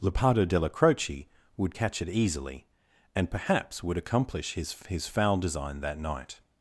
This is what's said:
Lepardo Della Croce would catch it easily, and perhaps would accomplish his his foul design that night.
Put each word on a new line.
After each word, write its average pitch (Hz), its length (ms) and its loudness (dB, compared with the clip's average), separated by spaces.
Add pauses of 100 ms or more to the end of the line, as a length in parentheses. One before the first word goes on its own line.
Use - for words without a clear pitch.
Lepardo 107 460 4
Della 85 220 2
Croce 76 580 2 (300)
would 95 180 0
catch - 280 -2
it 80 60 -4
easily, 78 600 -2 (480)
and 92 140 2
perhaps - 540 -2
would 87 140 -2
accomplish 113 560 -2
his 82 200 -4 (140)
his 82 200 -4
foul 104 300 2
design 73 440 -4
that 73 160 -4
night. 76 420 -6 (220)